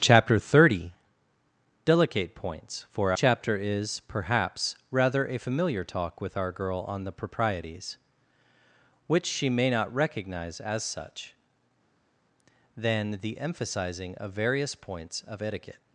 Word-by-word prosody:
CHAPTER 115 -2 +9
thirty 105 - +7 0.9
DELICATE 160 - +4
POINTS - - -9
FOR 95 -2 +1
Chapter 115 +1 +3
is, 105 +1 -3
perhaps, - - 0 0.2
rather 130 +1 +3
a 125 -1 -4
Familiar 125 - -1
Talk 85 -1 -6
with - - -6
Our 90 -1 -2
Girl 95 -2 -4
on 100 -1 -5
the 95 - -7
proprieties, 90 -6 -4 1.1
which 170 +3 +3
she 140 - 0
may 125 +1 +3
not 115 -2 0
recognize 95 - -3
as 110 0 -4
such, - - -8 1.4
than 110 -2 -1
the 110 +4 -6
emphasizing 95 - -5
of 100 -2 -10
various 125 +7 0
points 85 -4 -9
of 105 -1 -10
etiquette. 105 -3 -7
105 Hz, 125 wpm, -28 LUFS, 95-130 Hz, 1.4 s, CHAPTER